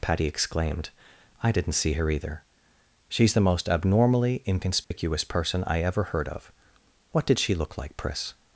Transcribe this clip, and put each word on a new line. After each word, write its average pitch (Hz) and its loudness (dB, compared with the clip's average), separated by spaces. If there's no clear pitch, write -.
Patty 82 0
exclaimed. 78 -2
"I 117 4
didn't 98 0
see 78 0
her, 78 0
either. 76 -4
She's - 2
the 101 6
most 90 2
abnormally 120 2
inconspicuous 87 -2
person 90 -2
I 82 0
ever 92 0
heard 78 -2
of. - -12
What 160 0
did 123 4
she - 0
look 80 -2
like, - -10
Pris?" - -6